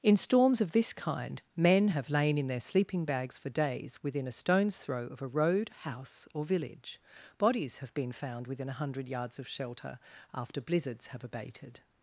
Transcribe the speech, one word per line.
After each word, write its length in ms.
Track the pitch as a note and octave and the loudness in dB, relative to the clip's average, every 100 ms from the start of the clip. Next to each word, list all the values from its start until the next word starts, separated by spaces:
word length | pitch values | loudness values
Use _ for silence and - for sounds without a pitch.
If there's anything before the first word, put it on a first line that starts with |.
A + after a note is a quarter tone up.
In 140 | G#3+ G#3 | 8 6
storms 440 | - B3+ C4 B3+ | 6 6 6 4
of 100 | F3+ | 4
this 220 | A3+ A3+ | 2 2
kind 500 | - - C#3+ B2 C3+ _ | -2 -4 -4 -6 -8 _
men 340 | - E3+ F#3+ G#3 | 4 6 8 6
have 220 | D#3 B2+ | 2 2
lain 280 | D3 D3+ D3 | 2 4 2
in 100 | C3 | 0
their 140 | B2 | -2
sleeping 420 | - F#3 G3 F3+ | 2 2 2 -2
bags 340 | D3+ C3 B2+ - | 0 -2 -4 -8
for 120 | C#3 | -4
days 520 | B2 D3+ B2 - - | 0 0 -2 -8 -6
within 260 | C#3+ C#3 C3 | -4 -4 -4
a 40 | |
stone's 460 | - - F#3+ G#3 - | -4 2 4 4 -2
throw 300 | - B2 A#2+ | -6 -4 -6
of 140 | B2+ | -8
a 60 | C3 | -4
road 440 | C#3 D#3+ F#3+ A3 - | 2 2 2 -2 -8
house 440 | D3+ A#2 C#3 - - | -8 -8 -10 -14 -10
or 120 | D3+ | -8
village. 560 | D3+ F#3 C3+ - - - _ - - _ | -2 -2 -2 -10 -16 -18 _ -20 -20 _
Bodies 420 | G#3+ B3 C3+ - | 2 2 -4 -8
have 140 | C3+ | -6
been 200 | - B2 | -4 -4
found 340 | - C3+ A#2+ B2 | -6 -8 -8 -8
within 220 | C3 C3+ | -6 -6
a 100 | B2 | -4
hundred 300 | C#3+ C3 B2+ | -4 -4 -6
yards 300 | B2+ B2 - | -6 -6 -8
of 80 | B2+ | -10
shelter 520 | - B2+ B2 C3+ B2+ - - - | -8 -8 -8 -12 -12 -18 -20 -12
after 280 | - A#2+ C#3+ | -10 -8 -8
blizzards 460 | B2 E3+ C#3 A#2 - | -2 -2 -2 -8 -12
have 180 | B2+ | -12
abated. 560 | A#2+ A#2 A#2 - A#2+ A#2+ _ _ | -10 -10 -10 -12 -16 -18 _ _